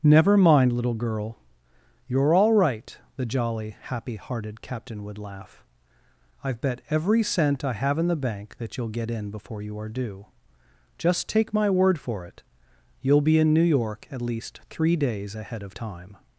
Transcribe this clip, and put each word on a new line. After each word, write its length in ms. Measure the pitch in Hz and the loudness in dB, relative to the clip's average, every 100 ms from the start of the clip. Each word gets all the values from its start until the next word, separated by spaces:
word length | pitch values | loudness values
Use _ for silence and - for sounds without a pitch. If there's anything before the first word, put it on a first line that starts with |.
"Never 320 | 147 151 165 | 8 6 6
mind, 380 | 202 180 147 127 | 6 6 6 4
little 220 | 120 120 | 2 -2
girl, 420 | 113 117 110 107 117 _ _ _ _ _ _ - | -2 -4 -4 -6 -10 _ _ _ _ _ _ -4
you're 260 | 127 143 | 0 4
all 200 | 175 214 | 4 4
right," 440 | 220 160 110 - - _ - | 4 2 0 -10 -20 _ -8
the 80 | |
jolly, 500 | 120 127 117 113 107 - | -4 -2 -2 -4 -6 -12
happy 360 | - 120 - | -8 -6 -6
hearted 440 | 110 - 120 107 107 | -10 -6 -6 -6 -12
captain 440 | - 120 - 107 | -10 -10 -8 -10
would 160 | 101 104 | -10 -10
laugh. 440 | 104 98 95 - _ _ _ _ _ _ _ _ | -12 -12 -16 -20 _ _ _ _ _ _ _ _
"I've 160 | 135 120 | -6 -4
bet 220 | 135 123 _ | -4 -4 _
every 320 | 156 170 226 | -2 2 0
cent 420 | 214 - 147 139 | 0 0 0 0
I 100 | 135 | -4
have 260 | 104 135 147 | -2 -2 0
in 80 | 175 | 0
the 80 | |
bank 420 | 165 131 101 104 - | 0 -4 -6 -12 -10
that 200 | 117 - | -10 -6
you'll 120 | 113 | -6
get 220 | 113 113 | -4 -4
in 180 | 113 104 | -4 -6
before 320 | 104 - 107 | -10 -10 -8
you 160 | 104 104 | -8 -8
are 120 | 110 | -6
due. 360 | 117 120 98 101 _ _ _ _ _ _ - | -6 -6 -8 -16 _ _ _ _ _ _ -2
Just 320 | 170 180 - | 0 0 0
take 240 | 220 220 | 0 0
my 160 | 208 208 | 0 2
word 300 | 185 190 170 | 2 2 2
for 260 | - 104 | -4 -6
it, 160 | 87 - _ _ _ _ _ _ | -8 -18 _ _ _ _ _ _
you'll 180 | 131 147 | 4 4
be 160 | 147 156 | 6 4
in 160 | 156 | 4
New 100 | 156 | 4
York 440 | 170 139 113 104 - | 4 2 0 -6 -10
at 140 | 131 | -6
least 380 | 120 113 - - - | -4 -4 -8 -18 -20
three 240 | - 160 | -2 0
days 400 | 170 139 107 101 | 2 0 -2 -8
ahead 260 | 107 107 110 | -8 -8 -10
of 140 | 98 | -10
time." 420 | - 113 87 90 101 _ | -8 -8 -8 -14 -20 _